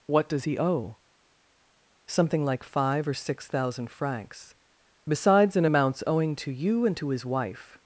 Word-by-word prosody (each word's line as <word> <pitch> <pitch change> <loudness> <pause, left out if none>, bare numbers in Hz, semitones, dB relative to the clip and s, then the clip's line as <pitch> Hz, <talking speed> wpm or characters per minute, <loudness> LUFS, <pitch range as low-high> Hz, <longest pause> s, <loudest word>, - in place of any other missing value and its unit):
"What 155 +1 +3
does 150 -4 -3
he 150 -4 -2
owe?" 160 - -1 1.1
"Something 165 -4 +1
like 130 -3 -2
five 140 +2 -1
or 140 - 0
six 140 +2 -6
thousand 125 -3 -4
francs, 130 -8 -8 0.5
besides 195 +6 +5
an 175 -3 +4
amounts 140 -4 +3
owing 160 -1 +1
to 140 - -7
you 205 - 0
and 210 -6 +2
to 145 - -5
his 130 -2 -3
wife." 130 -1 -5
145 Hz, 160 wpm, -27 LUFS, 130-160 Hz, 1.1 s, besides